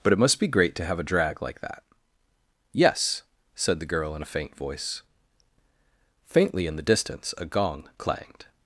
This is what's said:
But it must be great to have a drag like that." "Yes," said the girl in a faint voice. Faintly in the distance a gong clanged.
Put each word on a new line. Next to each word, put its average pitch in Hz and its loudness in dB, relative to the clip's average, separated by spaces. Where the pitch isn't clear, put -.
But 202 6
it 92 4
must 131 4
be 214 2
great 101 4
to 87 -6
have 85 -4
a 82 -4
drag 78 -2
like 64 -10
that." - -12
"Yes," - 2
said 87 0
the 80 -8
girl 78 -2
in 76 -8
a - -12
faint 76 -6
voice. - -8
Faintly - 2
in 80 -4
the 78 -2
distance - 0
a 87 -8
gong 82 -2
clanged. - -6